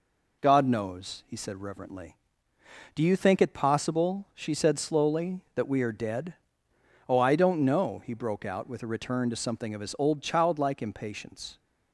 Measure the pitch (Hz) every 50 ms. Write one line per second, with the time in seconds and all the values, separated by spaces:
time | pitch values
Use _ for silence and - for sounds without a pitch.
0 | _ _ _ _ _ _ _ _ - 143 139 143 139 131 120 110 101 95 90 90
1 | 95 - - - _ _ 120 113 - 117 101 95 98 98 98 95 92 - 92 95
2 | 85 82 - _ _ _ _ _ _ _ _ _ _ - - - - - _ -
3 | 156 175 190 - - 196 190 - 185 - _ - - 139 147 151 - - 156 160
4 | 170 180 190 196 202 _ _ - - - 147 - - 156 147 143 - - 165 151
5 | 147 151 151 160 170 185 185 185 _ _ _ 127 120 135 139 131 123 117 110 101
6 | 117 107 110 123 156 180 160 _ _ _ _ _ _ _ _ _ _ _ _ _
7 | _ - 127 127 123 131 147 160 185 185 185 156 139 131 135 180 190 123 98 95
8 | - - 120 113 123 113 104 - - 104 92 101 120 - 123 113 123 113 113 107
9 | - - 127 127 123 120 117 - - 123 113 - 117 110 107 104 104 98 - -
10 | 143 147 156 143 - - - 170 165 170 170 147 143 139 135 - 120 107 98 -
11 | 113 107 101 - - - - - - - - _ _ _ _ _ _ _